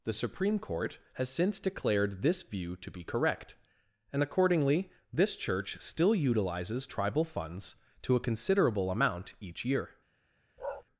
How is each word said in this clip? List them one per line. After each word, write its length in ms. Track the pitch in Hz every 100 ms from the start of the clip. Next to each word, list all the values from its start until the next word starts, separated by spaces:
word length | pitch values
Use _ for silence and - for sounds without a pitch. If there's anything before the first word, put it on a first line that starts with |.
The 100 | -
Supreme 440 | 107 120 - 196 214
Court 400 | - 82 92 - _
has 140 | - 127
since 300 | - 185 208
declared 640 | 190 - 117 104 104 92
this 180 | 131 185
view 340 | - 98 87
to 140 | 90 -
be 140 | 87
correct, 500 | 82 120 151 104 - - _ _ _ _ _
and 120 | 139
accordingly 640 | 143 - 185 170 139 151 190 - _
this 220 | 123 208
church 440 | - - 95 98 -
still 360 | - - 180
utilizes 720 | 220 139 113 92 87 92 123 -
tribal 360 | - 101 127
funds 520 | 165 - 80 90 - - _ _
to 140 | -
a 40 | 120
considerable 720 | 120 113 - 196 143 104 92
amount 460 | 95 135 90 - -
each 240 | 92 82
year. 320 | 120 135 - - _ _ _ _ _ _ 539 - -